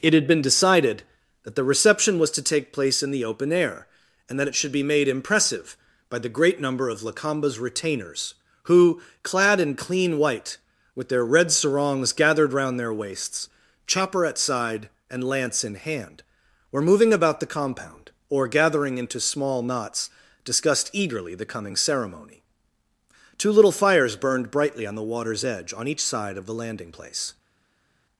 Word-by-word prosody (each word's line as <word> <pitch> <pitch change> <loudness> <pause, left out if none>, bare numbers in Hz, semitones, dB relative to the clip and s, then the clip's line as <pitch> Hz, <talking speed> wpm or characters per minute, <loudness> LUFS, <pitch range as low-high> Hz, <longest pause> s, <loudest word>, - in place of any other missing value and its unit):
It 160 0 +4
had 155 -3 +5
been 165 -2 +4
decided 170 +6 +4 0.4
that - - -16
the 140 - 0
reception 210 - +5
was 155 -1 +2
to 155 - -1
take 145 -1 -1
place 135 -1 +1
in 140 - -4
the 135 -4 -3
open 115 +7 -5
air, 175 +1 -1 0.4
and 130 +3 -6
that 140 - 0
it 140 - -6
should 150 - +1
be 145 0 -1
made 145 0 +2
impressive 205 +11 +1 0.3
by 120 - -6
the 120 +1 -7
great 170 +9 +2
number 130 -2 -3
of 110 -1 -8
Lakamba's 145 +3 -4
retainers, 125 - -5 0.3
who, 175 -1 +6 0.2
clad 200 +1 +4
in 145 -6 -1
clean 180 +1 -1
white, 150 0 -1 0.4
with 130 - -10
their 125 -2 0
red 165 +8 +4
sarongs 140 -5 +2
gathered 155 -1 +3
round 135 -2 -1
their 115 -2 -4
waists, 105 -3 -7 0.4
chopper 190 -1 +1
at 155 - -4
side 115 -6 -1 0.2
and 125 0 -6
lance 130 -3 -1
in 105 -4 -9
hand, 105 - -9 0.5
were 140 - -2
moving 210 +7 +5
about 165 -6 +2
the - - -4
compound 140 -4 -8 0.2
or, 135 -2 0
gathering 150 -2 +1
into 125 0 -7
small 135 +1 -1
knots, 120 -2 -5 0.4
discussed - - +2
eagerly 190 - -4
the 110 - -10
coming 105 -6 -11
ceremony. 105 - -2 0.9
Two 210 - +1
little 210 -3 +7
fires 190 - +3
burned 130 0 -3
brightly 145 -6 -1
on 100 0 -10
the 110 - -8
water's 115 -1 -5
edge 100 -9 -6
on 115 +4 -9
each 150 +1 -2
side 100 -2 -4
of 95 - -14
the 110 - -8
landing 110 -7 -10
place. 80 - -8
140 Hz, 170 wpm, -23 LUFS, 120-160 Hz, 0.9 s, little